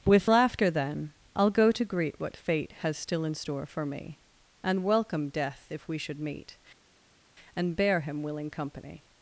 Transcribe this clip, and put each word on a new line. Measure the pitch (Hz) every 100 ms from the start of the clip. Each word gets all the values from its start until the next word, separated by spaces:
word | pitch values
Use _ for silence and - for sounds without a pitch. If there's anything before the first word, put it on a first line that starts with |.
With | - 202 208
laughter, | 226 247 - 190
then, | 156 139 151 151 - _
I'll | - 202
go | 202 220
to | -
greet | 226 185 160 -
What | 151 -
Fate | - 160 - -
has | 160 156
still | - 170
in | 160
store | 151 - 139
for | 147 -
me, | 147 139 - 151 _ _ _ _
And | 190 190
welcome | 185 220 220 160 147
Death | 151 139 131 -
if | 156 -
we | 156
should | - 147
meet, | 151 143 - - - - _ _ _ _ _ - -
And | - 175
bear | 165 202 180
him | 147 147
willing | 151 151 151
company. | - 147 135 135 165 _ _